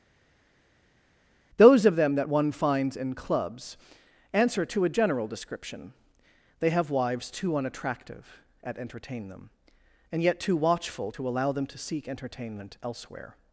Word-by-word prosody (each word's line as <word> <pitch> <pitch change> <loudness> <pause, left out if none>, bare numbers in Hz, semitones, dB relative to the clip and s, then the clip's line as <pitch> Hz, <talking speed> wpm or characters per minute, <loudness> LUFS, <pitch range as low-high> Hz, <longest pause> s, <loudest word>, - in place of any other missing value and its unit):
Those 235 +1 +11
of 205 -6 +6
them 150 -3 +3
that 140 +1 -1
one 150 0 +1
finds 135 -3 -1
in 130 0 -6
clubs 125 - -5 0.6
answer 215 -3 +2
to 195 +4 -2
a 175 - +3
general 215 - 0
description: - - -12 0.7
they 165 - +2
have 170 -1 0
wives 125 -3 -2
too 180 -5 -3
unattractive 135 -3 -7 0.2
at - - -9
entertain 120 -2 -11
them, 95 - -18 0.6
and 165 - -3
yet 175 0 +2
too 185 -2 0
watchful 170 +2 -1
to 135 -3 -7
allow 130 +3 -1
them 140 0 -4
to 135 - -17
seek 145 -1 -7
entertainment 120 -6 -11
elsewhere. 120 -1 -12
140 Hz, 140 wpm, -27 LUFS, 125-170 Hz, 0.7 s, Those